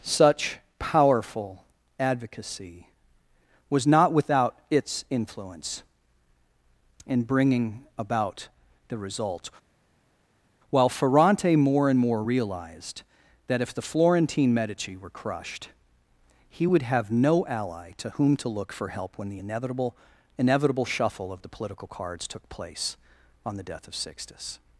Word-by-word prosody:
Such 150 -1 +4 0.2
powerful 110 - +2 0.4
advocacy 110 -8 -5 0.8
was 140 -3 +1
not 155 +1 +7
without 140 -6 +3
its 145 -4 0
influence 105 - -6 1.2
in 125 -2 +1
bringing 125 -2 +1 0.2
about 110 -3 -3 0.4
the 120 - -7
result; 100 -2 -6 1.2
while 130 -2 +6
Ferrante 160 +7 +5
more 140 0 +4
and 130 -1 +4
more 120 -3 +2
realized 95 -8 -4 0.4
that 125 -1 0
if 120 - -4
the - - -6
Florentine 155 -5 +3
Medici 110 -4 -2
were 95 -1 -16
crushed - - -9 0.8
he 170 - -1
would 175 -2 +5
have 120 -4 -1
no 150 +10 +4
ally 90 -9 -7
to - - -7
whom 145 0 +3
to 125 - -5
look 105 -3 -7
for - - -7
help 95 0 -9
when 105 -2 -8
the 100 -1 -10
inevitable 120 +5 -5 0.4
inevitable 135 0 +3
shuffle 95 -5 -2
of 95 0 -14
the 100 - -16
political 105 -2 -11
cards 90 -4 -8
took - - -14
place - - -6 0.5
on 100 - -7
the 95 - -11
death - - -12
of - - -17
Sixtus. - - -8
120 Hz, 130 wpm, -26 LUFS, 100-140 Hz, 1.2 s, not